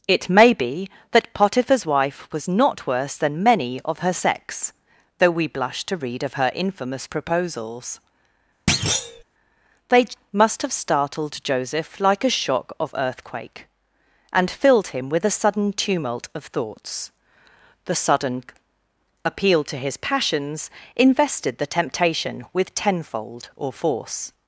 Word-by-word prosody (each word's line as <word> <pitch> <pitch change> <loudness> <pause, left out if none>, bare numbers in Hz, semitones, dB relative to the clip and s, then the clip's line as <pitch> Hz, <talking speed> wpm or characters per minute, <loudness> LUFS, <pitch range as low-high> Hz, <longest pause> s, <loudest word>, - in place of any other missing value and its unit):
It 185 -1 +3
may 220 +6 +10
be 180 - -4 0.2
that 235 - +4
Potiphar's 240 +2 +3
wife 140 -2 0
was 155 +1 -6
not 245 +11 +2
worse 130 +2 -2
than 150 +3 -2
many 175 - +3
of 160 -1 -4
her 180 +2 0
sex, - - -2 0.5
though 180 -1 +7
we 165 -2 -1
blush 130 -3 -4
to 195 - -3
read 125 -3 -6
of 140 - -4
her 130 -4 +1
infamous 135 -9 -5
proposals. 150 -8 -4 1.9
They 245 0 +7 0.2
must 215 +2 +4
have 285 -3 -3
startled 145 +1 -2
Joseph 140 +6 -3
like 195 +4 +3
a 260 - +4
shock - - 0
of - - -4
earthquake, - - -7 0.6
and 185 -1 +2
filled 250 -9 +5
him 130 0 -7
with 165 +4 0
a 210 - +2
sudden 205 0 +1
tumult 170 - -2
of - - -9
thoughts. - - -7 0.7
The - - -2
sudden 130 -3 +1 0.8
appeal 180 -6 +3
to 145 - -7
his 135 +1 -5
passions 155 - -1 0.3
invested 265 - +3
the 145 - -2
temptation 170 -4 -1
with 185 +2 -2
tenfold 120 - -3
or 135 -2 -6
force. - - -4
165 Hz, 135 wpm, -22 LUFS, 135-200 Hz, 1.9 s, may